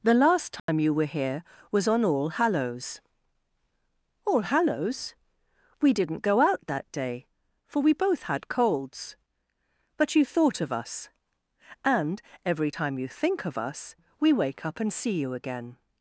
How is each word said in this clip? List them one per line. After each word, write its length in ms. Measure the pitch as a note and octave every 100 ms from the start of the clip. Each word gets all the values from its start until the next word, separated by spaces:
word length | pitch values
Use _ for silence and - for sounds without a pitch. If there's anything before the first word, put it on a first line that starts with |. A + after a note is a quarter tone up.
The 140 | A3 A#3+
last 340 | C#4+ F4 -
time 280 | - - D#3
you 160 | D#3
were 140 | D3+ D3
here 340 | D#3 C3+ C#3 - - -
was 160 | G#3 G3
on 160 | A3+
All 260 | G#3+ C#3 D3
hallows..." 720 | - A#3 F3 B2+ A#2+ - - _ _ _ _ _ _ _ _ _ _ _ _
"All 180 | - D4
hallows? 720 | F3+ C#4+ F4 A#2+ F3+ C4 - _ _ _ _ _ _ _
We 100 | C#4+
didn't 300 | G#3+ D#3+ D#3
go 180 | G3+ G3+
out 280 | E4 F#4 -
that 220 | C#3 -
day, 340 | - B2+ B2 _ _ _ _ _
for 160 | D4
we 80 | D4
both 400 | D4+ G4 F4 -
had 160 | C#3 -
colds!" 680 | - A#3 C#3+ C3+ - - - _ _ _ _ _ _ _ _
"But 180 | D4+
you 80 | D#4+
thought 380 | C#4+ E4+ D4+ -
of 100 | B2+
us! 380 | A#2 - - - _ _ _ _ _ - -
And, 380 | C4+ A#3 D3+ G3 _ -
every 260 | F#3 D#3 D3+
time 300 | - D3 C3+
you 100 | C3
think 380 | - E4 F#4+ E3+
of 100 | A#2
us, 380 | A#2+ - - - _ _
we 120 | D#4
wake 340 | C4 C3+ - D#3+
up 120 | -
and 140 | A3
see 240 | - A#3+ F3+
you 160 | C3
again." 460 | B2+ C3 B2 A#2+ B2+ _ _